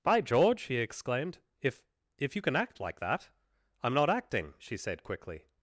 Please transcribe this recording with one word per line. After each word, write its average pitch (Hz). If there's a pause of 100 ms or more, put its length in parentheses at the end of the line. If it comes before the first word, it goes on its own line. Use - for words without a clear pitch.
"By 220
George!" 160
he 127
exclaimed. 123 (220)
"If - (320)
if 139
you 208
can -
act 220
like 90
that" 104 (520)
"I'm 123
not 147
acting!" 123
she -
said 92
quickly. 85 (180)